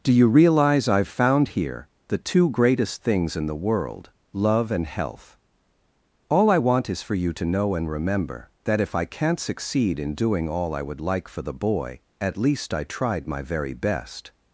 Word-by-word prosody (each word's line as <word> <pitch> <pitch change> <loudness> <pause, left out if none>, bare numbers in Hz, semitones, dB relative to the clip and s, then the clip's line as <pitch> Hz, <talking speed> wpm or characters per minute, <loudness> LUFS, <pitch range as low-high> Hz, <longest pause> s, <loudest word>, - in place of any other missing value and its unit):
"Do 130 - +3
you 125 -1 +8
realize 145 0 +6
I've 100 -2 +3
found 135 +3 +3
here 65 - -5 0.2
the - - -1
two 180 -2 +3
greatest 120 -2 +2
things 90 -9 0
in 80 - -3
the 75 +2 -6
world, 110 -1 -3 0.2
love 110 +3 +1
and 85 -6 -1
health? - - -8 0.9
All 200 +8 +5
I 195 - +6
want 125 -4 +2
is - - -4
for 110 - -5
you 90 -3 -1
to 95 - -6
know 100 +4 0
and 80 -2 -3
remember 75 -5 -4
that 110 -1 +1
if 100 - -2
I 85 - 0
can't 160 - -2
succeed 105 - -2
in 75 +1 -4
doing 95 -3 -1
all 85 0 -3
I 70 - -4
would 75 +1 -9
like 95 +2 -3
for - - -9
the - - -7
boy, 65 -7 -3 0.2
at 95 -1 -4
least 135 +4 0
I - - -2
tried - - -4
my 70 -3 -5
very 70 -2 -5
best. - - -5
100 Hz, 195 wpm, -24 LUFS, 80-125 Hz, 0.9 s, you